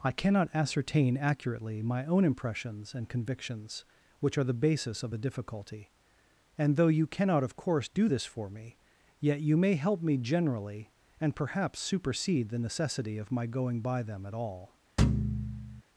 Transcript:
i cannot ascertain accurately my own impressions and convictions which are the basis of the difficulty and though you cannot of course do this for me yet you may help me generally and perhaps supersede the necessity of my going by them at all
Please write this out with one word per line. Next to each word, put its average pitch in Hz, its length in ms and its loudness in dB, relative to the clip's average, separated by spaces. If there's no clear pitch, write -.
i 131 80 2
cannot 196 400 4
ascertain 143 640 2
accurately 113 680 -2
my 123 220 -2
own 180 200 4
impressions 113 720 -2
and 117 120 -4
convictions 117 800 -6
which 143 160 0
are 143 80 2
the 127 100 0
basis 139 500 0
of 117 80 -6
the 113 80 -6
difficulty 107 720 -8
and 147 200 4
though 165 100 6
you 160 180 4
cannot 175 380 2
of - 140 -4
course 156 320 0
do 208 180 2
this 139 180 2
for 107 240 -8
me 110 300 -14
yet 147 220 0
you 156 160 4
may 190 160 4
help 165 300 0
me 151 140 4
generally 117 760 0
and 151 160 0
perhaps 160 440 -4
supersede 135 720 0
the 120 100 -4
necessity 117 580 -4
of 107 140 -6
my 120 160 -2
going 120 340 -2
by 123 220 -2
them 104 220 -8
at 101 100 -8
all 98 420 -8